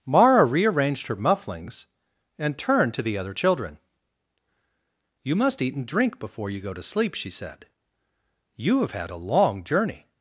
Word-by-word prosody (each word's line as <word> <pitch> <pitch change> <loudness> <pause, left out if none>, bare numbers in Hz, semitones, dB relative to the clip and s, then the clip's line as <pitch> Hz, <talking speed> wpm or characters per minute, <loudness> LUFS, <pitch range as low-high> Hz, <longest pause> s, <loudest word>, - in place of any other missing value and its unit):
Mara 230 - +8
rearranged 140 - +1
her 110 - -4
mufflings, 105 - -2 0.5
and 150 -2 -3
turned 265 - +2
to 130 - -3
the 110 -4 -3
other 95 0 -7
children. 105 - -1 1.4
"You 145 +4 -1
must 265 +5 +1
eat 130 +2 -2
and 135 -4 -7
drink 245 - 0
before 110 -1 -9
you 100 0 -7
go 100 -1 -8
to 90 -1 -12
sleep," 220 +1 -1
she - - -6
said; - - -8 0.9
"you 265 - +1
have - - -1
had 85 +1 -8
a 90 - -10
long 95 +2 +1
journey!" - - -2
130 Hz, 165 wpm, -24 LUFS, -, 1.4 s, Mara